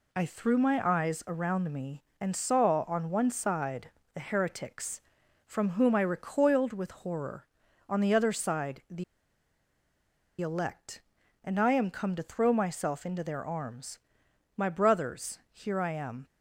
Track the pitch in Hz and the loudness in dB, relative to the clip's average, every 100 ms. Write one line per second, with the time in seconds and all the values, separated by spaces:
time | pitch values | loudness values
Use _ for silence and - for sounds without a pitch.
0 | _ 185 165 - 226 247 269 269 180 175 | _ -4 -4 0 2 4 4 2 2 2
1 | 160 160 - 170 175 185 175 143 135 147 | 0 -2 -6 -4 -2 0 -2 -4 -8 -10
2 | _ _ 190 180 - 254 220 156 - 170 | _ _ -4 -4 2 4 6 4 0 -4
3 | 160 196 247 - 208 170 139 131 - _ | 0 0 0 0 -2 0 -2 -6 -10 _
4 | _ - - 208 180 - 127 - - - | _ -12 -2 0 0 -4 -12 -10 -10 -10
5 | _ _ _ _ _ - 202 175 254 220 | _ _ _ _ _ -2 0 4 4 4
6 | 190 170 - - 285 277 262 196 185 - | 2 -2 -4 2 4 4 2 -4 -8 -6
7 | 185 165 139 - _ _ _ _ - 202 | -6 -6 -6 -10 _ _ _ _ -4 0
8 | 202 220 226 - - 156 139 127 _ 175 | 4 4 4 0 -2 -2 -4 -8 _ -10
9 | 180 _ _ _ _ _ _ _ _ _ | -10 _ _ _ _ _ _ _ _ _
10 | _ _ _ - 165 165 170 - - - | _ _ _ -8 -4 -2 -4 -6 -20 -20
11 | _ _ _ _ - 196 226 269 202 - | _ _ _ _ -4 2 4 4 0 -2
12 | 196 170 160 - 233 226 185 - 165 143 | -4 -4 -6 2 2 4 0 -2 -4 -4
13 | 180 180 165 147 - 165 131 120 - - | -6 -6 -4 -6 -4 -6 -6 -10 -14 -16
14 | _ _ _ _ _ - 190 170 214 196 | _ _ _ _ _ -4 -2 4 4 4
15 | 131 - - - _ - 214 190 175 156 | 0 -6 -12 -12 _ -10 -4 -2 -2 -4
16 | 139 120 139 _ | -8 -10 -14 _